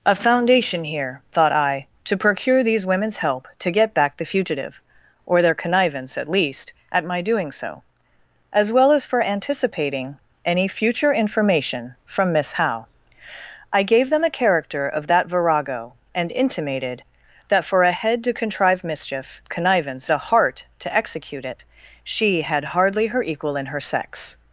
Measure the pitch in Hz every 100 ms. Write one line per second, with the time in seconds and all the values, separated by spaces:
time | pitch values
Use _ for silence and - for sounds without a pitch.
0 | - 196 233 247 240 254 226 175 156 151
1 | 131 135 _ - 156 147 143 139 - _
2 | - 190 208 190 - 262 226 220 185 185
3 | 220 208 - 131 - _ 180 180 220 160
4 | 143 - 165 190 185 139 147 - _ _
5 | _ _ - 175 170 160 170 185 180 139
6 | 131 - 135 190 151 131 - _ _ 180
7 | 160 175 180 226 151 - 110 73 _ _
8 | _ _ _ _ _ 208 214 247 269 294
9 | - 247 196 202 - 285 240 - 143 135
10 | 131 143 _ _ 170 175 190 - 214 233
11 | 294 240 208 - 208 165 - 123 120 -
12 | _ - 185 160 143 - 156 117 110 _
13 | _ _ - - - - - 202 196 226
14 | 262 302 320 - 240 170 - 147 139 151
15 | 147 175 170 180 170 151 135 123 120 _
16 | _ 185 170 - 262 - 147 135 127 123
17 | _ _ _ _ _ 196 165 185 180 175
18 | 220 233 240 233 220 - 185 185 165 151
19 | - 135 - - _ - 175 190 139 131
20 | - 147 - 226 147 - - _ - -
21 | - 160 - 135 131 - - _ - -
22 | - - 214 175 151 147 143 175 190 202
23 | 220 247 196 147 151 143 135 143 - 131
24 | - - - - _